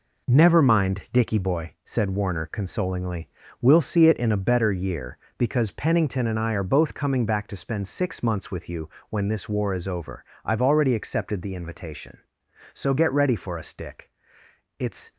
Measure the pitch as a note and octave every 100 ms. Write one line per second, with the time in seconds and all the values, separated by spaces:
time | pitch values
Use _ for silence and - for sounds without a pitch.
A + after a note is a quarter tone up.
0 | _ _ - B2+ E3+ E3 C3+ G#2+ F#2+ F#2+
1 | - B2 A#2 G#2+ F#2+ E2+ E2 _ - -
2 | G2 F#2+ F#2+ E2+ E2 - F#2+ - F#2 F#2
3 | F2+ F2 D#2+ _ - - B2 D#3+ - E3+
4 | D#3+ - A#2 G#2 F#2+ B2 A2 F#2 F#2+ D#2+
5 | B1+ - _ _ A#2+ B2+ A2 - D#3 E3+
6 | D#3 C3 A#2 A2 A2+ G#2+ F#2+ C#3 D#3 -
7 | C#3 C3 A2 G#2 - G2+ - G#2+ G2 -
8 | F3+ - A#2+ G#2 - F2+ - E2+ D#2 -
9 | _ G#2+ G2+ G#2+ - G#2 G2+ F#2 F2+ F2+
10 | D2+ A1+ _ - - A2 B2+ D3+ C#3 A2+
11 | - A#2 - G2 G2 F#2 E2+ - E2+ D2+
12 | - - _ _ _ _ - - C#3 C3+
13 | D#3+ C#3+ C#3+ A2+ - E2+ - - D#2+ -
14 | _ _ _ _ _ _ _ _ B2 -
15 | -